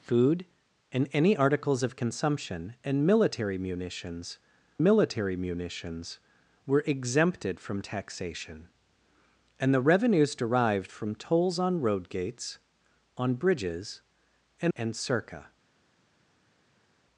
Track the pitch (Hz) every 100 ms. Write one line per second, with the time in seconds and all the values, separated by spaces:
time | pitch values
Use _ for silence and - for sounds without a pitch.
0 | - 120 127 175 - _ _ _ _ 127
1 | 135 151 175 202 135 143 143 131 123 -
2 | 117 - 151 147 - 85 90 120 139 139
3 | 156 226 190 - 104 95 92 90 90 -
4 | 90 85 85 - _ _ _ - 170 214
5 | 139 117 98 90 90 87 87 - 90 82
6 | 85 - _ _ _ _ - 143 156 135
7 | 123 131 170 175 98 87 - 101 - 104
8 | - - 90 78 - 78 85 _ _ _
9 | _ _ _ _ _ _ 131 135 131 185
10 | 247 180 143 - 113 123 117 101 92 -
11 | 107 107 - 165 180 175 185 175 117 101
12 | 90 95 90 135 - - _ _ _ _
13 | _ - 127 127 180 160 92 85 104 -
14 | _ _ _ _ _ _ 170 - 113 113
15 | - 120 - 80 - _ _ _ _ _
16 | _ _ _ _ _ _ _ _ _ _
17 | _